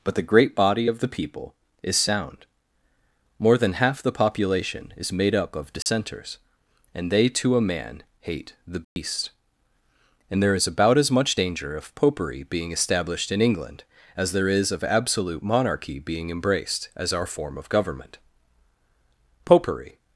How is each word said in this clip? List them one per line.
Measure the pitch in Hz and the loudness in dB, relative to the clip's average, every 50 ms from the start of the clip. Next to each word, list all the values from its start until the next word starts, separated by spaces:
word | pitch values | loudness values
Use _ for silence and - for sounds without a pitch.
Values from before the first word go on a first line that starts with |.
| _ | _
But | 98 - | -2 -2
the | 104 | -2
great | 85 - 107 113 135 - - | 0 6 6 6 6 6 2
body | - 98 98 104 117 117 | 2 2 2 2 2 0
of | 117 113 113 | -2 -2 -2
the | - 131 | -6 -6
people | - - 78 71 - 64 64 - _ _ _ _ _ _ | -4 -6 -6 -6 -8 -14 -14 -14 _ _ _ _ _ _
is | - - 92 | -6 -2 -2
sound. | - - 104 104 104 82 65 - _ - _ _ _ _ _ _ _ _ _ _ _ _ _ _ _ _ _ _ _ | 0 0 0 -2 -2 -4 -8 -12 _ -20 _ _ _ _ _ _ _ _ _ _ _ _ _ _ _ _ _ _ _
More | 107 113 120 120 | 4 4 6 6
than | 117 98 90 | 4 0 2
half | - 127 127 135 - | 2 0 0 0 0
the | - 131 | -4 -4
population | - - 110 107 - - 101 95 95 92 95 - - - - - - | 2 2 2 2 2 0 0 2 0 0 -2 -4 -8 -10 -14 -16 -12
is | - 92 - | -10 -8 -6
made | 95 90 98 101 107 | -2 2 2 4 4
up | 101 87 - - | 2 0 -2 -6
of | 78 73 - | -10 -10 -8
dissenters | - 78 - - 113 110 104 - - - - - - _ _ _ _ _ _ _ _ _ _ _ _ | -12 -8 -4 -2 -2 -2 -4 -6 -12 -12 -14 -16 -18 _ _ _ _ _ _ _ _ _ _ _ _
and | 87 87 87 | -6 -4 2
they, | 98 104 117 123 | 4 4 4 4
to | 123 - - 127 123 | 2 0 2 2 4
a | 120 | 4
man, | 113 92 87 78 58 55 64 - - _ _ _ | 2 0 -2 -4 -6 -10 -14 -16 -18 _ _ _
hate | - - 85 71 - - - _ _ | -8 -8 -8 -8 -8 -14 -20 _ _
"the | 87 85 90 | -10 -10 -10
beast;" | 80 _ _ 90 - - - - - - _ _ _ _ _ _ _ _ _ _ _ _ _ _ _ _ _ _ _ _ | -10 _ _ -10 -8 -6 -6 -8 -8 -10 _ _ _ _ _ _ _ _ _ _ _ _ _ _ _ _ _ _ _ _
and | 101 98 | 0 2
there | 98 101 98 | 2 2 2
is | 92 - | 2 0
about | 92 82 - 104 113 127 147 | -2 2 4 4 6 6 4
as | 143 135 | 4 4
much | 127 127 131 - - | 2 2 2 0 0
danger | - 92 90 87 - 71 71 76 | -2 -2 -2 -4 -8 -8 -8 -8
of | 78 - - _ | -10 -10 -14 _
Popery | - - 147 143 - 90 73 62 67 69 | 2 2 2 2 2 -6 -6 -6 -10 -10
being | _ - 85 85 85 82 | _ -6 -4 -4 -4 -4
established | - - - 95 87 85 87 85 78 - - | -4 -2 0 0 0 0 -4 -6 -6 -4 -4
in | 98 101 | 0 2
England | 113 120 110 82 69 - 73 - - _ _ - - - _ | 2 2 2 0 -4 -12 -14 -20 -20 _ _ -20 -20 -14 _
as | - 95 90 90 | -4 -4 0 0
there | 98 95 95 | 2 2 4
is | 98 98 98 95 | 2 2 2 0
of | 98 85 - | -2 -4 -2
absolute | - 101 113 120 - - 113 95 90 82 73 - | 0 0 0 0 0 -2 -2 -2 -4 -6 -6 -2
monarchy | 101 113 127 131 110 76 - - - - 69 | 0 2 2 2 0 -2 -4 -6 -10 -10 -10
being | 73 82 80 82 82 85 | -6 -6 -6 -6 -6 -6
embraced | 85 85 85 101 98 82 - - - - - - _ | -6 -4 0 0 0 0 -2 -6 -8 -8 -8 -12 _
as | - 90 87 92 | -8 -6 -4 -2
our | 87 90 | -4 -4
form | - - - 76 78 85 | -6 -6 -8 -8 -8 -10
of | 82 - - | -12 -8 0
government. | - 104 101 90 73 65 - - - - _ _ _ _ _ _ _ _ _ _ _ _ _ _ _ _ _ _ _ _ _ _ _ _ _ | 0 0 0 0 -8 -10 -14 -18 -20 -20 _ _ _ _ _ _ _ _ _ _ _ _ _ _ _ _ _ _ _ _ _ _ _ _ _
Popery | - 175 175 - - 76 60 65 - - _ _ _ _ | 6 6 6 6 0 -8 -8 -10 -16 -20 _ _ _ _